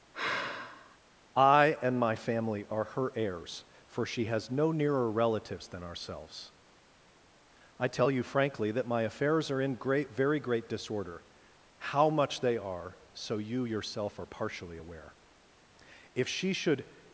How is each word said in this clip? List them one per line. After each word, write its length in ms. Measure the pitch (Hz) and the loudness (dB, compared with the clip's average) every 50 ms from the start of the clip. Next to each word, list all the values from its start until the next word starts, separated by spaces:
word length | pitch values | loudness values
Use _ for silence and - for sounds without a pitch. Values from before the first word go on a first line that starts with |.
| _ - - - - - - - - - - - - - - - - - - - - - - - - - - | _ -18 -10 -6 -4 -4 -2 -4 -4 -6 -8 -10 -12 -14 -16 -20 -20 -20 -20 -20 -20 -20 -20 -20 -20 -2 4
I 420 | 127 135 139 143 147 147 151 147 - | 6 8 10 10 10 8 6 4 2
and 180 | 123 127 127 123 | 0 0 2 2
my 160 | 120 113 110 | 2 2 2
family 500 | 110 - 127 117 113 113 113 107 104 101 - | 0 -2 0 0 0 0 0 -2 -4 -4 -4
are 160 | 110 110 107 | -2 -2 -2
her 260 | - - 135 131 127 - | -2 -2 -2 -2 -2 0
heirs, 480 | 117 110 101 90 85 - - - - - - - - - | -2 -2 -2 -2 -6 -8 -10 -12 -14 -16 -18 -20 -20 -20
for 200 | - - - 117 | -8 -4 -4 -4
she 200 | - - 127 - | -2 -2 -2 -2
has 260 | - 117 110 - - | 0 0 -2 -2 -2
no 200 | 127 139 151 160 | 0 0 2 2
nearer 380 | 160 156 147 147 143 131 120 113 | 2 2 2 2 2 2 2 2
relatives 580 | 104 113 117 117 110 104 - - 98 87 - | 2 2 2 2 2 0 -4 -6 -10 -10 -10
than 160 | - - 90 87 | -12 -12 -12 -10
ourselves. 680 | 85 85 - - - 90 73 76 - - - - - - - - - - - _ - - - - - - - - - - - - - - - - - - | -10 -10 -10 -10 -10 -10 -10 -12 -14 -16 -16 -18 -18 -20 -20 -20 -20 -20 -20 _ -20 -20 -20 -20 -20 -20 -20 -20 -20 -20 -20 -20 -20 -20 -20 -20 -20 -4
I 100 | - 131 | -2 -2
tell 240 | 127 - - 123 139 | -2 2 2 2 4
you 120 | 139 127 117 | 4 0 -2
frankly 480 | - - 139 135 143 139 - 110 104 | 0 2 2 2 2 0 -2 -2 0
that 160 | 107 127 113 | 0 0 0
my 160 | 120 120 117 113 | 0 0 0 0
affairs 460 | 107 - - 143 147 160 160 151 - | 0 0 0 0 2 2 2 0 0
are 120 | 139 131 | -2 0
in 140 | 135 139 131 | 0 -2 -2
great, 360 | 104 - 131 135 147 143 - | -4 0 0 0 0 0 -2
very 300 | 101 - 135 143 156 147 | 0 2 2 2 2 0
great 280 | 120 123 120 113 113 | 0 0 -2 -2 -2
disorder; 560 | - 113 104 - - 110 104 95 87 85 82 - - - - - - - - - - _ | -4 -6 -6 -4 -4 -4 -4 -4 -6 -10 -14 -16 -20 -20 -20 -20 -20 -20 -20 -20 -20 _
how 320 | - - - - 143 151 156 | -12 -8 -2 4 4 4 6
much 300 | 156 151 139 131 - - | 6 4 2 2 0 0
they 180 | - 123 117 | 0 0 0
are 400 | 110 98 98 92 87 85 90 - - - - - | 0 -2 -6 -8 -8 -10 -12 -14 -16 -20 -20 -16
so 240 | - - - 120 | -14 -6 -4 -4
you 280 | 107 107 107 117 127 127 | -4 -2 -4 -2 -2 -2
yourself 520 | 117 110 104 98 - - 113 104 101 - - | -2 -2 -4 -4 -6 -6 -4 -4 -4 -6 -8
are 60 | 87 | -12
partially 520 | - - - 110 104 - - 98 87 85 | -12 -6 -6 -6 -6 -6 -8 -10 -12 -12
aware. 400 | 82 80 85 85 80 73 - - - - - - _ - - - - - _ - - - - - - - - - | -12 -12 -14 -14 -14 -16 -18 -20 -20 -20 -20 -20 _ -20 -20 -20 -20 -20 _ -20 -20 -20 -20 -20 -20 -20 -6 -2
If 160 | 123 127 - | -2 -2 0
she 240 | - - - 190 | -2 -2 0 0
should 320 | 185 - - 180 147 123 - - - - - - | 0 2 2 2 2 2 0 -12 -18 -20 -20 -20